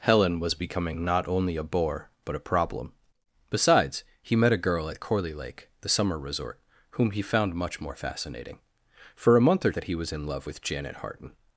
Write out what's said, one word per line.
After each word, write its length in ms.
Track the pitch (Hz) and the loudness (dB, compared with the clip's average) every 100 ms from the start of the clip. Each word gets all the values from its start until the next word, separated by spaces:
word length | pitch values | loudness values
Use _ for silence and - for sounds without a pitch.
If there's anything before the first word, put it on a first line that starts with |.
Helen 380 | - 110 92 85 | 6 6 6 2
was 160 | 85 | -2
becoming 500 | - 87 90 85 80 | -4 -4 -4 -4 -4
not 220 | 87 90 - | 0 0 0
only 280 | 92 90 | 0 0
a 80 | 80 | -2
bore 460 | 78 90 80 73 - _ | -2 0 0 -2 -10 _
but 80 | - | -10
a 160 | 73 - | -8 0
problem. 440 | 90 82 - 64 _ _ _ _ _ _ | 0 0 -4 -10 _ _ _ _ _ _
Besides, 520 | 104 - 156 71 - - _ | 0 4 4 4 -6 -14 _
he 160 | - | 0
met 160 | 113 117 | 2 4
a 140 | 87 | 2
girl 240 | 90 85 78 | 0 -2 -2
at 100 | - | -8
Corley 360 | - 107 85 | -2 -2 -2
Lake, 340 | 76 64 - - _ | -8 -12 -14 -20 _
the 80 | - | -2
summer 280 | - 101 80 | 0 0 0
resort, 420 | 69 71 62 - _ _ _ | -6 -8 -8 -12 _ _ _
whom 200 | - 117 | 0 0
he 100 | 101 | 0
found 320 | - 113 101 | 0 0 2
much 260 | 87 87 - | -2 -6 -6
more 140 | 76 | -10
fascinating. 640 | - 67 67 78 60 - - _ _ _ _ - | -8 -8 -8 -10 -10 -12 -16 _ _ _ _ -20
For 220 | _ 117 120 | _ 6 8
a 100 | 131 | 8
month 160 | 190 | 4
or 80 | 107 | 2
that 180 | 101 - | -2 -4
he 60 | 82 | -4
was 160 | 82 | -4
in 160 | 78 73 | -6 -6
love 180 | 69 | -6
with 160 | 71 71 | -8 -10
Janet 360 | - 71 71 - | -6 -6 -8 -10
Harton. 340 | - - 76 - _ | -12 -12 -16 -20 _